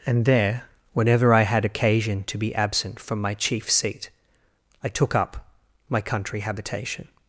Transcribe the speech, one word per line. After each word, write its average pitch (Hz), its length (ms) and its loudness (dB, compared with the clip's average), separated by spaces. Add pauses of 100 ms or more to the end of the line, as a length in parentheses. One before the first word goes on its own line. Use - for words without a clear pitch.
And 120 200 2
there, 120 420 2 (260)
whenever 117 400 4
I 113 80 8
had 107 240 2
occasion 107 580 0
to - 140 -8
be 107 180 -4
absent 101 440 -2
from 110 200 -6
my 101 140 -2
chief - 360 -4
seat, - 400 -2 (720)
I 123 60 -4
took - 260 0
up - 320 -2 (440)
my 120 100 0
country 104 400 -6
habitation. 104 720 -8 (180)